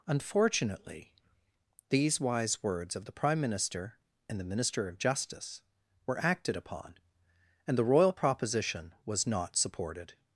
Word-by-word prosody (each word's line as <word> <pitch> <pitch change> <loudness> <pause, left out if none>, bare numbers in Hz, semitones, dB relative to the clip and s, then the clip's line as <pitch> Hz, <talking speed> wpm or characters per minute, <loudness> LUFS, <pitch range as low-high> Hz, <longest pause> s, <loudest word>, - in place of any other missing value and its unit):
Unfortunately, 155 - 0 0.8
these 150 +3 +4
wise 120 -5 0
words 90 0 -3
of 95 - -9
the - - -13
Prime 150 +2 +1
Minister 105 - -2 0.3
and 110 - -7
the 95 - -8
Minister 105 +2 -1
of 90 -1 -12
Justice - - -2 0.4
were 130 - -2
acted 180 +2 +1
upon, 85 - -11 0.7
and 125 - +1
the 120 - +4
Royal 150 +10 +7
proposition 110 - -1
was 105 -1 0
not 90 -7 -3
supported. 85 +1 -1
115 Hz, 135 wpm, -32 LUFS, 95-140 Hz, 0.8 s, Royal